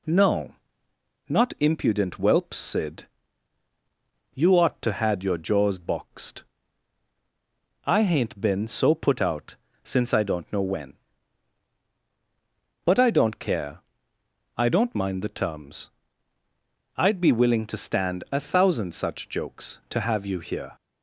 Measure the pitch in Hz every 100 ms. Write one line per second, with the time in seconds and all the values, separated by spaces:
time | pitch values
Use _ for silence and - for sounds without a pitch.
0 | - 180 196 87 71 _ _ _ _ _
1 | _ _ _ 156 240 - 151 156 127 104
2 | 92 - 98 156 - - - 92 78 82
3 | - _ _ _ _ _ _ _ _ _
4 | _ _ _ - 170 180 170 _ 113 98
5 | 110 98 95 87 82 104 104 92 87 82
6 | - - - - _ _ _ _ _ _
7 | _ _ _ _ _ _ _ _ - 190
8 | 202 160 117 - 104 95 113 - 131 160
9 | - 135 92 78 - - _ _ - 127
10 | 120 113 101 87 - 101 98 92 67 -
11 | _ _ _ _ _ _ _ _ _ _
12 | _ _ _ _ _ _ _ _ - 196
13 | 254 156 113 - - 85 73 82 _ _
14 | _ _ _ _ _ - 120 175 240 -
15 | 98 95 101 - 90 78 71 - - _
16 | _ _ _ _ _ _ _ _ _ -
17 | - 190 165 113 123 117 110 104 - 104
18 | 92 92 - 139 - 185 190 139 92 -
19 | 87 - - 90 76 - - - _ 117
20 | 101 107 98 90 - 82 67 - _ _